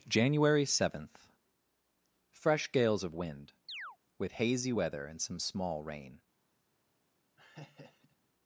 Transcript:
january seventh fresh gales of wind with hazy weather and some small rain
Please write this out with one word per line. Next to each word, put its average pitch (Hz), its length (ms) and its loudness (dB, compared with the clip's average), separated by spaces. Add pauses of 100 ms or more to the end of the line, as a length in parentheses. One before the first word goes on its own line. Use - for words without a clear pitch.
january 147 560 4
seventh - 640 -2 (1000)
fresh - 400 0
gales 110 320 4
of 85 100 -6
wind 78 400 -8 (640)
with 98 140 -4
hazy 123 420 0
weather 78 340 -2
and 80 160 -12
some 87 160 -8
small 85 460 -4
rain 73 380 -12 (2250)